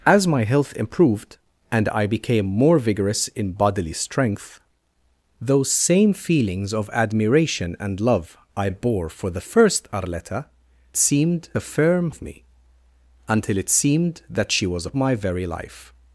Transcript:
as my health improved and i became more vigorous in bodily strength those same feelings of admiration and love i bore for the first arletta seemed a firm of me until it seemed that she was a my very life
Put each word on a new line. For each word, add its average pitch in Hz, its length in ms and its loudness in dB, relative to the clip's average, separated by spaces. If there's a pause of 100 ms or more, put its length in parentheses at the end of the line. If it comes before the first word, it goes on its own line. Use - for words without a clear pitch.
as 185 220 6
my 139 160 2
health 135 320 0
improved 113 640 0 (340)
and 107 180 2
i 107 180 0
became 107 380 0
more 127 340 4
vigorous 107 500 0
in 104 220 -4
bodily 98 420 0
strength - 640 -4 (800)
those 135 320 0
same 196 420 4
feelings 98 600 0
of 107 180 -4
admiration 110 880 0
and 98 200 -6
love 104 380 0 (200)
i 101 120 -2
bore 95 400 -4
for - 200 -8
the 90 120 -6
first - 500 2
arletta 92 540 -6 (520)
seemed 160 600 0
a 110 40 0
firm 170 500 0
of - 120 -12
me - 240 -16 (840)
until 110 300 0
it 95 120 -4
seemed 160 600 0
that 110 220 -2
she - 140 0
was 87 200 -4
a - 100 -8
my 135 200 2
very 92 320 -4
life - 460 -12 (220)